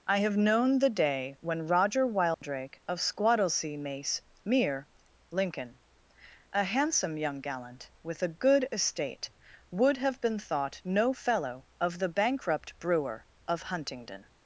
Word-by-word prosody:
I 195 - +4
have 210 0 +1
known 225 +6 +4
the 275 +1 +5
day 140 - 0
when 165 -1 -3
Roger 205 +9 +4
Wildrake 160 - -2
of 180 0 -3
Squattlesea 190 -9 +2
mace 140 -1 -3 0.2
mere, 150 - +1 0.4
Lincoln, 170 -9 -3 0.7
a 200 +1 +2
handsome 200 - +1
young 145 -2 -3
gallant, 130 -3 -9
with 165 +2 -7
a - - +3
good 260 +11 +4
estate, - - -1 0.4
would 260 +9 +3
have 270 0 -1
been 225 -4 0
thought 145 -8 -3
no 210 +8 +2
fellow 195 - -2
of 175 0 -1
the 190 -1 0
bankrupt 200 - -1
brewer 160 -10 -1 0.2
of 170 0 -1
Huntingdon." 125 - -8
175 Hz, 135 wpm, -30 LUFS, 145-220 Hz, 0.7 s, the